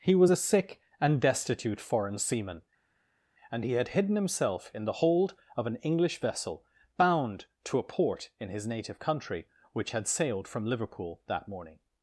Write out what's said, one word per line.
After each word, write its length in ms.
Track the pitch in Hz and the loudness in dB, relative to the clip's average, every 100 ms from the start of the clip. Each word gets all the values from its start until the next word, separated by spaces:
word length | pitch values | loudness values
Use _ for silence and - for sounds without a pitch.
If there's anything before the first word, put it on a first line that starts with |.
He 120 | - | 6
was 160 | 185 180 | 6 8
a 80 | 175 | 6
sick 420 | - 202 185 - _ _ | 4 2 2 -12 _ _
and 180 | 147 147 | 2 4
destitute 600 | 135 123 - 120 117 104 | 4 2 -2 -2 -2 -4
foreign 380 | - 117 101 104 | 0 0 0 -4
seaman, 420 | - 117 98 85 _ _ _ _ _ _ _ _ - | -2 -2 -4 -10 _ _ _ _ _ _ _ _ -8
and 140 | 117 | -4
he 80 | 117 | 0
had 160 | 120 120 | 0 2
hidden 260 | 185 202 | 0 2
himself 560 | 208 - - 123 90 - | 0 0 0 0 -2 -8
in 100 | 110 | -4
the 160 | 107 - | -4 2
hold 380 | 165 170 190 - _ - | 4 4 2 -2 _ -4
of 100 | 117 | -4
an 100 | 117 | -4
English 420 | 151 165 175 - | -2 2 0 0
vessel 460 | 120 - - 80 _ _ _ - | -4 -4 -8 -10 _ _ _ 2
(bound 500 | 180 165 123 95 - _ | 4 4 0 -6 -14 _
to 160 | - 127 | -2 -2
a 40 | |
port 460 | - - 135 90 - _ | -2 0 0 0 -10 _
in 80 | 98 | -10
his 180 | 104 107 | -6 -6
native 320 | 113 107 101 | -6 -8 -6
country) 480 | - 156 - 87 - _ _ | -4 -4 -4 -8 -8 _ _
which 200 | - 107 | -6 -4
had 160 | 113 101 | -4 -4
sailed 400 | - 156 98 - | -2 0 -2 -6
from 180 | 120 107 | -6 -4
Liverpool 540 | 123 110 - 87 82 - | -2 -4 -6 -10 -10 -6
that 200 | 87 104 | -6 -6
morning. 320 | 95 82 80 _ _ | -12 -14 -20 _ _